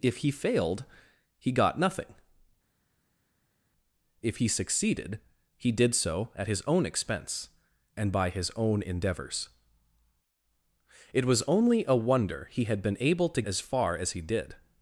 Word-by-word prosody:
If 125 -2 +1
he 145 - +1
failed, 140 +1 -1 0.5
he 130 - -1
got 125 +2 +3
nothing; 185 +1 -1 2.0
if - - -3
he - - +2
succeeded, - - 0 0.4
he 125 - 0
did 120 +1 +4
so 115 -2 +1
at 100 +1 -6
his 100 -3 -1
own 170 +6 +2
expense - - -3 0.4
and 105 -2 -2
by 95 -2 +1
his 90 -2 -3
own 110 -2 +1
endeavors. 90 -2 -4 1.6
It 130 -1 +2
was 125 -1 +5
only 225 - +4
a 130 - +4
wonder 120 -4 +1
he 125 - -1
had 105 -3 -2
been 100 0 -1
able 170 +6 +3
to 140 -6 -1
as 100 -3 -1
far - - 0
as 90 0 -1
he 90 - -8
did. 80 - -4
120 Hz, 145 wpm, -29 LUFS, 100-140 Hz, 2.0 s, was